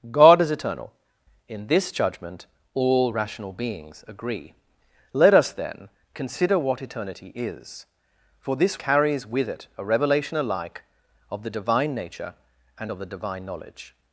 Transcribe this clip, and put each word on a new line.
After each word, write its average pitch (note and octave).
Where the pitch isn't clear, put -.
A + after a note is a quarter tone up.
'God D3+
is D#3+
eternal; A2
in G#2
this E3+
judgment F#2
all B2+
rational G#2+
beings F#2
agree. G2+
Let E3+
us, E3
then, F2
consider F3+
what C3+
eternity G2
is. G#2+
For C3+
this F#3
carries C#3+
with A#2
it -
a G2
revelation C#3+
alike G2
of G#2
the A2
Divine A2+
nature F2+
and G#2+
of F#2+
the F#2+
Divine F#2+
knowledge. -